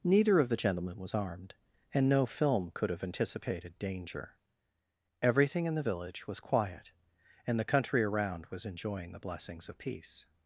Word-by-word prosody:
Neither 195 +1 +7
of 135 -5 +4
the 115 - +1
gentlemen 90 -5 -1
was 95 -2 0
armed, 95 -3 -4 0.4
and 135 -1 +4
no 135 -1 +5
film 120 - +1
could - - -1
have - - -5
anticipated 85 - +1
danger. 95 -3 -7 0.8
Everything 140 +7 +4
in 160 - -1
the 155 - -1
village 90 -7 -4
was - - -5
quiet, - - -1 0.5
and 115 -2 +1
the 110 - -3
country 135 -3 +3
around 100 -5 -1
was 95 +2 -6
enjoying 95 -2 -6
the - - -14
blessings 85 0 -2
of - - -14
peace. - - -4
105 Hz, 165 wpm, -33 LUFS, 90-135 Hz, 0.8 s, Neither